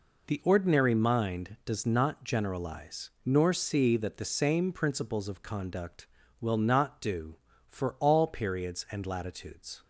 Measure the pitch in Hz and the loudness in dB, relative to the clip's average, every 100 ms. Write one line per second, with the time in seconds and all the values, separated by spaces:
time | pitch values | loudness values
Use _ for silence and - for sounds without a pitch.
0 | _ _ - 147 170 202 185 147 131 113 | _ _ -6 -2 4 4 6 4 6 4
1 | 113 120 101 90 92 107 - 110 117 117 | 4 2 0 -4 -8 -10 -6 -2 0 2
2 | 143 - 123 117 101 90 85 76 76 - | 0 -2 -4 -2 -2 -4 -6 -10 -14 -14
3 | - _ 127 139 170 175 - 151 127 117 | -16 _ 0 4 4 0 -2 2 4 2
4 | 107 - 110 - 147 165 185 - 151 131 | 0 -6 -8 -2 0 2 0 0 -2 -2
5 | 107 110 101 98 - 104 92 92 85 - | -4 -4 -4 -10 -8 -6 -6 -6 -10 -14
6 | - _ _ _ 113 113 110 131 147 _ | -20 _ _ _ -2 0 4 2 0 _
7 | 107 87 80 80 _ _ _ - 131 - | -6 -4 -8 -16 _ _ _ -6 -6 0
8 | 143 160 160 - 104 92 90 87 - 101 | 2 4 2 -2 -4 -2 -6 -8 -8 -8
9 | 95 92 90 - 90 87 - - | -6 -6 -6 -10 -16 -16 -16 -16